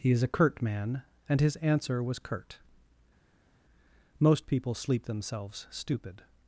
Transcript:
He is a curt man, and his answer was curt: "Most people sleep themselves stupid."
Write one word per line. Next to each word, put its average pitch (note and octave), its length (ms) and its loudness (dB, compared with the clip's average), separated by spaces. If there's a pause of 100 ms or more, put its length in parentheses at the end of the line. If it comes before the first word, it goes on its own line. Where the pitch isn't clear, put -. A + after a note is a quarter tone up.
He B2+ 80 2
is A#2+ 140 4
a B2+ 40 2
curt - 360 2
man, A2 400 -2 (260)
and C#3+ 140 2
his D3+ 140 2
answer D3 460 0
was B2 160 -4
curt: - 420 -10 (1600)
"Most D3+ 260 6
people B2 300 -2
sleep B2 300 -2
themselves G#2 680 -8
stupid." G2 500 -8 (260)